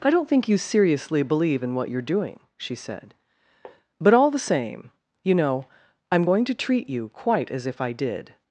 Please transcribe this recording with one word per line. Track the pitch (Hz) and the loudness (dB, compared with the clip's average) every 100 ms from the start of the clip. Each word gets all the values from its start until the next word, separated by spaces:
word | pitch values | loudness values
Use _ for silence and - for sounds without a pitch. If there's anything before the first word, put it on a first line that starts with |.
"I | 269 | 2
don't | 339 294 | 0 2
think | 269 220 | 2 4
you | 202 | 0
seriously | - 220 190 143 - 156 | 2 2 4 2 0 -2
believe | 131 151 170 131 | 0 0 0 0
in | 123 | -2
what | 127 - | -4 -4
you're | 123 | -6
doing," | 123 196 143 - _ _ | -2 -4 -4 -10 _ _
she | - | -12
said; | 123 - 104 104 _ _ _ _ _ - _ _ _ | -10 -10 -12 -14 _ _ _ _ _ -20 _ _ _
"but | 175 | 4
all | 233 294 | 6 4
the | 277 | 0
same, | - 156 113 58 - _ _ _ | -2 -2 -2 -10 -18 _ _ _
you | 190 | 0
know, | 180 147 131 135 _ _ _ _ | 2 2 -2 -6 _ _ _ _
I'm | 175 | 2
going | 175 196 | 2 2
to | 240 | 0
treat | 254 - 254 - | -4 -2 -2 -2
you | 123 110 | -8 -8
quite | - - 208 - | -6 -2 -2 -2
as | 131 123 | -6 -6
if | - | -6
I | 123 | -8
did." | 120 135 92 - _ _ | -4 -6 -6 -12 _ _